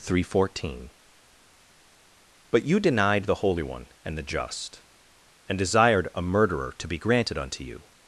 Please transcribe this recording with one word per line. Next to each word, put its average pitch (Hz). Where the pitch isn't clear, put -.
Three 90
fourteen. 82
But 113
you 165
denied 104
the 101
Holy 87
One 64
and 82
the 78
Just: -
and 95
desired 104
a 90
murderer 90
to -
be 82
granted 113
unto 69
you. 58